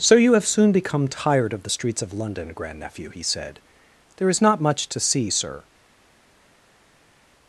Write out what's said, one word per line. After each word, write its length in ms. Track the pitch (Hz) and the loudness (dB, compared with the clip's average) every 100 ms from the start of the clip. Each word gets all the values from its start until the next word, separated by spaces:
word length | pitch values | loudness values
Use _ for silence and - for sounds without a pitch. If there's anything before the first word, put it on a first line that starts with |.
"So 140 | - | 6
you 180 | 233 240 | 6 8
have 140 | 226 - | 4 2
soon 240 | - 214 | 2 4
become 360 | 185 - 147 135 | 2 0 -2 -2
tired 460 | - 151 139 110 | -2 0 2 0
of 80 | 104 | -6
the 80 | 98 | -8
streets 340 | - 120 110 | -6 -4 -6
of 120 | 98 | -8
London, 400 | 101 110 92 82 | -8 -8 -8 -10
Grandnephew!" 560 | 82 82 76 76 - 76 | -10 -12 -12 -14 -14 -14
he 120 | 87 | -10
said. 380 | 80 - 71 67 _ _ _ _ _ | -8 -6 -8 -16 _ _ _ _ _
"There 140 | - 190 | -2 0
is 120 | 180 | 4
not 200 | 214 208 | 2 4
much 260 | 151 135 - | 0 0 -6
to 120 | 120 | -6
see, 280 | - 143 107 | -2 -2 -2
sir. 360 | - 80 71 _ _ _ _ _ _ _ _ _ _ _ _ _ _ _ _ _ _ | -4 -6 -12 _ _ _ _ _ _ _ _ _ _ _ _ _ _ _ _ _ _